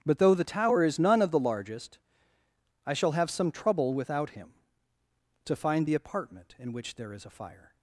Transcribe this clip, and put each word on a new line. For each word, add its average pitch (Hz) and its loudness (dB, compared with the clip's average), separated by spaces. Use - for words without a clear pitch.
But 151 2
though 190 8
the 175 2
tower 220 2
is 160 2
none 208 6
of 185 2
the 156 2
largest, 110 -4
I 143 -2
shall 160 2
have 165 0
some 175 -2
trouble 147 0
without 143 -4
him 85 -18
to 147 -2
find 156 0
the 151 0
apartment 139 -8
in 123 -10
which 120 -10
there 107 -12
is 101 -16
a 104 -20
fire." 98 -18